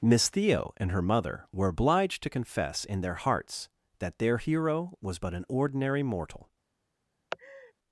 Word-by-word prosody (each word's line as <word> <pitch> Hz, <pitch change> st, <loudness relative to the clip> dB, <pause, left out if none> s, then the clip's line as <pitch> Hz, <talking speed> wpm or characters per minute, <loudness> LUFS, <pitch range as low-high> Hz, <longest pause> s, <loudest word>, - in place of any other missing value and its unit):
Miss 115 Hz, -1 st, +7 dB
Theo 200 Hz, +1 st, +2 dB
and 95 Hz, -5 st, -2 dB
her 95 Hz, -1 st, +1 dB
mother 110 Hz, +6 st, 0 dB
were 95 Hz, -1 st, +1 dB
obliged 160 Hz, -, +3 dB
to 150 Hz, -, -3 dB
confess 125 Hz, -5 st, -3 dB
in 100 Hz, -2 st, -3 dB
their 90 Hz, -1 st, -3 dB
hearts -, -, -1 dB, 0.3 s
that -, -, -6 dB
their 115 Hz, +1 st, +3 dB
hero 160 Hz, +5 st, 0 dB
was 95 Hz, -4 st, -5 dB
but 90 Hz, +1 st, -6 dB
an 90 Hz, +1 st, -7 dB
ordinary 135 Hz, +1 st, +1 dB
mortal. 130 Hz, -, -5 dB
120 Hz, 150 wpm, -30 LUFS, 95-150 Hz, 0.3 s, Miss